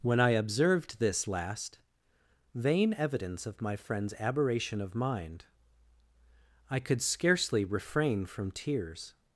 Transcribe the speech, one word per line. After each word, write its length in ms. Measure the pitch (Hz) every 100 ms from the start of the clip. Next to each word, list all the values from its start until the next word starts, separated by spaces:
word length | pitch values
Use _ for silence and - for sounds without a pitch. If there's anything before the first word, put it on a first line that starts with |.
When 180 | 120 120
I 120 | 123
observed 680 | 113 107 107 170 180 - -
this 280 | 110 90 -
last, 500 | 92 87 104 - - _ _ _ _ _ _ _
vain 400 | 123 127 170 220
evidence 500 | 214 151 127 92 90
of 160 | 113 -
my 140 | 107
friend's 400 | 104 - 107 104
aberration 640 | - 110 135 135 117 - 107
of 140 | 98
mind, 500 | 110 131 117 80 85 - _ _ _ _ _ _ _ _ - _ _ _
I 80 | 131
could 240 | - 127
scarcely 600 | - - 170 180 - 117
refrain 640 | 95 98 - 151 151 101
from 260 | 92 - 98
tears. 640 | - - 135 82 82 - _ _